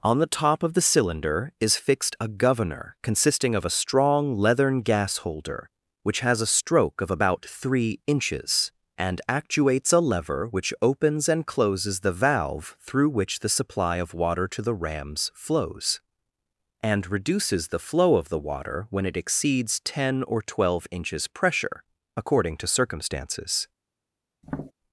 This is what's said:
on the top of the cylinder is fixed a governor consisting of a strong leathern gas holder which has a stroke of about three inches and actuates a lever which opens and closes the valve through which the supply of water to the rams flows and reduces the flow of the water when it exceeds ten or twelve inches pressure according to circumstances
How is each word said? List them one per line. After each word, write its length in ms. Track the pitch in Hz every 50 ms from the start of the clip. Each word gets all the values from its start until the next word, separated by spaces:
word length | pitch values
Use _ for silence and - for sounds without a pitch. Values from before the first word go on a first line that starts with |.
| -
on 140 | 107 120
the 100 | 139 165
top 360 | - - - 160 147 156 - -
of 100 | 160 165
the 80 | 185
cylinder 680 | 170 - - 156 113 87 80 78 76 78 76 85 120 156 _ _
is 160 | 110 107 -
fixed 400 | - - - 135 _ - - - _
a 80 | 117 110
governor 680 | 104 98 123 127 131 117 107 82 73 64 - - - _
consisting 500 | - 127 107 - - 143 - - - 123
of 120 | 113 98 82
a 60 | 85
strong 600 | - - - - - 131 139 143 143 147 147 143
leathern 480 | 123 98 101 110 120 123 139 135 135 131
gas 380 | 107 - 110 104 101 98 - -
holder 520 | - 90 78 78 - - - - - _ _ _ _ _ _ _ _
which 160 | 101 107 -
has 200 | 127 123 120 107
a 140 | 113 - -
stroke 460 | - - - 165 156 104 76 _ -
of 100 | 98 87
about 340 | 95 76 101 92 90 - -
three 540 | - - - - 131 131 127 117 110 - - _
inches 640 | - 147 139 - - - 65 - - - - - - _ _ _ _ _
and 240 | - 90 92 92 - -
actuates 640 | - 123 147 - _ - 156 143 135 131 135 _ -
a 80 | 170 170
lever 500 | 175 139 98 87 80 - 73 69 95 117
which 200 | 107 92 - - - _ -
opens 440 | 120 139 _ 160 151 151 151 147
and 200 | - 160 165 156
closes 540 | - - - 117 101 98 92 98 104 95 90
the 120 | 95 98 87
valve 640 | 90 123 143 147 110 78 69 69 73 73 - - _
through 300 | - - - 135 143 151
which 300 | 135 107 95 - - -
the 100 | - 107
supply 480 | - - 131 - - 107 92 85 85
of 160 | 90 87 85 -
water 340 | 85 85 85 85 90 92
to 140 | 90 - -
the 140 | 107 117 117
rams 560 | 92 82 78 78 76 71 71 76 - - - _
flows 680 | - - - 156 156 104 - - - - - - - _ _ _ _ _ _ _ _ _ _ _ _ _ _ _ _ -
and 260 | 110 104 101 92 90
reduces 600 | 101 98 98 147 180 208 - - - 87 80 -
the 100 | - 85
flow 380 | - - - 165 180 180 143
of 120 | 92 82 -
the 100 | 85 78
water 460 | 71 73 71 67 71 - 67 82 98 -
when 160 | 98 98 95
it 100 | 92 85
exceeds 640 | 90 - - - - - 147 135 127 120 110 - -
ten 440 | _ - - 151 135 131 131 131 131
or 180 | - 117 113 -
twelve 440 | - - - 98 90 90 85 - -
inches 360 | 87 90 82 - 82 76 -
pressure 580 | - _ - - 180 - - - - - - _ _ _ _ _ _ _
according 400 | - - - 147 123 90 82 80
to 120 | - -
circumstances 1000 | 87 - - 127 - - 78 - - - 67 67 - - - - - - - - _ _ _ _ _ _ _ _ _ _ _ _ _ _ _ _ - - - - - _ _ _ _